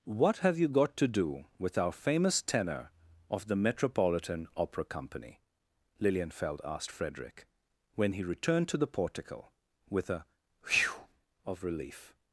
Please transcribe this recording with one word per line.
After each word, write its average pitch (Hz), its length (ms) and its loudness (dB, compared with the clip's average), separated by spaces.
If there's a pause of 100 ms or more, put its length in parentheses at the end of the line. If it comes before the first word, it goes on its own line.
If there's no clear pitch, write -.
"What 131 320 2
have 180 200 2
you 170 100 4
got 139 300 4
to 143 100 4
do 80 360 0 (160)
with 92 180 -2
our 90 140 2
famous 165 500 2
tenor 82 480 -2 (400)
of 101 160 -4
the 104 100 0
Metropolitan 95 920 2 (100)
Opera 82 260 -2
Company?" 67 580 -10 (580)
Lilienfeld 87 640 0
asked 78 280 -8
Frederick, 67 580 -10 (500)
when 104 160 2
he 95 100 -6
returned 165 460 0
to - 80 -2
the 143 100 2
portico - 640 -6 (380)
with 95 200 -2
a 85 160 -4 (420)
"Whew!" - 420 0 (360)
of 92 200 -6
relief. 76 500 -8 (180)